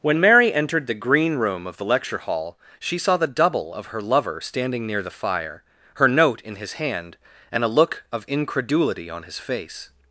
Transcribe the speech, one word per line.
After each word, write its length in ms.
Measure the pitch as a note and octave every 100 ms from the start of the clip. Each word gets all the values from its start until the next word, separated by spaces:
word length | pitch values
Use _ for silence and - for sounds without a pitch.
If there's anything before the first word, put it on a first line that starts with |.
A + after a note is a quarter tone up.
When 180 | D3+ D#3
Mary 320 | F#3+ A#3+ A#3+
entered 360 | D3 D3+ D#3+ B2+
the 80 |
green 400 | G#2+ B2 D3 D#3+
room 320 | D3 G#2+ F#2 F2+
of 100 | F2
the 80 |
lecture 320 | G2+ B2+ - G#2+
hall 400 | - E2 E2 - - -
she 180 | - F3
saw 200 | G3 F#3
the 100 | D#3
double 480 | B2+ F3 C3+ D#2+
of 140 | F#2+ -
her 120 | A2+
lover 400 | G#2 C3+ G2+ D#2+
standing 480 | - C3 B2+ B2
near 160 | A2 G#2
the 80 | F#2
fire, 540 | - G#2 F2+ D#2+ D#2+ _ _ _
her 120 | - C3+
note 320 | C3+ D#3 A2
in 160 | A2 G2
his 160 | G#2
hand 440 | - D3+ F#2 F2 - _ - _
and 120 | A#2+
a 40 | A#2
look 360 | A#2+ E3 - -
of 120 | A2+ G#2
incredulity 840 | C#3+ D3 C#3+ A#2+ D#3 C#3 F#2 E2
on 140 | E2+
his 160 | E2 -
face. 500 | - A#2+ E2 - - _ _